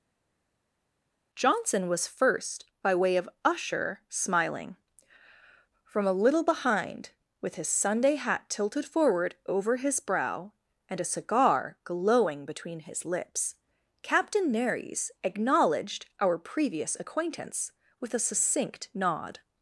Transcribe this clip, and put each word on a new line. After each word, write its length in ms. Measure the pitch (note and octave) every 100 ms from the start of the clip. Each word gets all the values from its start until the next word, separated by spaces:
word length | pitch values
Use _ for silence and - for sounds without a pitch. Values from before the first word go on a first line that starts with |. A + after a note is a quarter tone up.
| _ _ _ _ _ _ _ _ _ _ _ _ _
Johnson 540 | - B3+ A4 A4+ G3+ F3+
was 180 | F3 -
first, 600 | - C4 - - - - _
by 120 | G3
way 220 | F#3 F#3 F3+
of 120 | F3+ _
usher, 600 | D4 E4+ - E3+ - G3+ _
smiling. 680 | - - F3+ D#3+ C#3+ E2 F#3 _ _ _ - - - - - _ _
From 240 | _ G#3+ G3
a 60 |
little 300 | F#3+ A#3 D#4+
behind, 680 | E4 D#4 B3+ G3+ - - - _ _ _
with 140 | F#3
his 140 | - D#3
Sunday 480 | - G3+ A3 C4+ D4
hat 340 | B3 F#3 _
tilted 340 | - G#3 C#4+
forward 500 | D#4 E4 D4 F3 F3+ - -
over 300 | F#3+ G3+ B3
his 220 | C#4 C#4
brow, 540 | - F3+ B2+ F2+ G3 _ _ _ _
and 100 | F3
a 120 | F3
cigar 680 | - - A3 B3+ C3+ - -
glowing 600 | - F3 F#3+ A#3+ F#3 C#3+
between 360 | C#3+ D3+ F3 E3
his 240 | D#3 -
lips, 500 | D#3+ F3+ - - - - _ _ _ _
Captain 500 | - E4 F#4 G#4 F4
Nares 580 | A3 B3 D3+ - - - -
acknowledged 840 | F#3+ G3+ A3+ D#4+ A3+ C3+ G3+ - - _
our 160 | G3 E3
previous 600 | - - C#4+ D#3+ A#2 -
acquaintance 720 | - - E4+ - - - - _ _ _
with 140 | A#3
a 60 | A#3
succinct 720 | - G#3 - D#4 G3+ - -
nod. 460 | F#3 F#3 D#3+ E2+ - _ _